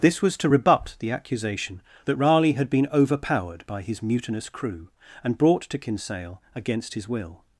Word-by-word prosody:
This 170 Hz, +2 st, +6 dB
was 195 Hz, -3 st, +2 dB
to 160 Hz, -, +1 dB
rebut 140 Hz, -4 st, +5 dB
the 115 Hz, +1 st, -4 dB
accusation 105 Hz, -7 st, -5 dB, 0.2 s
that 140 Hz, -, 0 dB
Raleigh 155 Hz, +2 st, +6 dB
had 140 Hz, -2 st, -2 dB
been 135 Hz, +1 st, +3 dB
overpowered 140 Hz, -, +1 dB
by 100 Hz, -1 st, -8 dB
his 110 Hz, +2 st, -7 dB
mutinous 115 Hz, -1 st, -3 dB
crew, 85 Hz, -3 st, -8 dB, 0.3 s
and 120 Hz, -2 st, -1 dB
brought 165 Hz, +4 st, +5 dB
to 140 Hz, -, -6 dB
Kinsale 100 Hz, -5 st, -7 dB
against 115 Hz, -2 st, -5 dB
his 105 Hz, -1 st, -7 dB
will. 90 Hz, -9 st, -7 dB
115 Hz, 175 wpm, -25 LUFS, 100-140 Hz, 0.3 s, This